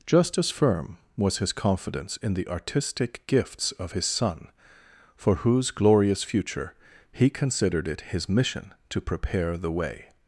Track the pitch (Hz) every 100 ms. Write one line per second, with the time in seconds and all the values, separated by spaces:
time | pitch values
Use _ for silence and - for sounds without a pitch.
0 | - 165 170 - 170 - 143 85 69 -
1 | _ - 98 - 95 - 104 95 - 69
2 | 98 - 110 92 - 87 - 143 - -
3 | 120 - - 135 - - - - 87 95
4 | - - 113 80 - _ - - - -
5 | _ _ - 90 117 127 123 - 104 107
6 | 101 98 - 104 - - 71 _ - -
7 | _ - 123 - 135 - 95 82 78 76
8 | - 87 - 101 139 - - - _ -
9 | - 82 - 98 85 85 87 85 78 57
10 | - _